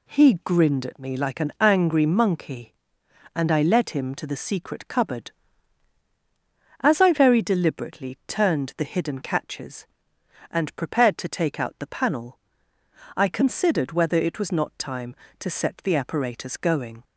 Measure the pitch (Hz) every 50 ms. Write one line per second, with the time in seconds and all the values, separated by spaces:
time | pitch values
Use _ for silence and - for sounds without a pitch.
0 | _ _ - - 302 277 196 165 _ - 180 170 165 151 143 135 123 127 - -
1 | 135 135 131 131 143 139 131 - 160 147 - _ 214 214 196 185 175 165 156 160
2 | 151 151 170 214 233 208 170 - - - 135 120 117 _ _ _ _ _ _ _
3 | _ _ _ _ _ - _ 165 165 160 160 151 151 165 214 240 233 - - 143
4 | 131 131 139 - - 139 143 143 - - 208 180 _ - - - - _ - -
5 | 160 - 127 120 - - _ _ _ _ _ _ _ _ _ _ _ _ _ _
6 | _ _ _ _ _ _ _ _ _ _ _ _ _ _ - _ - 294 311 -
7 | 370 370 311 - 277 254 247 233 185 202 190 180 175 165 - - 131 - - -
8 | 135 127 131 _ _ - - - 214 190 165 147 139 127 - - 151 - - 180
9 | 156 151 139 131 - - 196 165 _ - - - - - 139 - - _ _ _
10 | _ _ _ _ _ _ _ - - - - 165 156 143 _ - 165 - - 233
11 | 240 214 160 - - 160 - - 170 147 - - 131 - - _ - - - -
12 | 262 226 151 120 117 120 - _ _ _ _ _ _ _ _ _ _ _ _ -
13 | - - - - 196 185 - - 269 262 - - - 359 226 156 131 - 160 170
14 | 170 160 180 165 160 165 - - 208 - 180 160 151 - _ - - 143 131 127
15 | 123 120 120 _ - - _ _ - 180 - - - 135 - - _ 196 170 147
16 | 127 - - 151 135 123 120 - - 131 - - - 175 165 143 127 113 113 117
17 | - _ _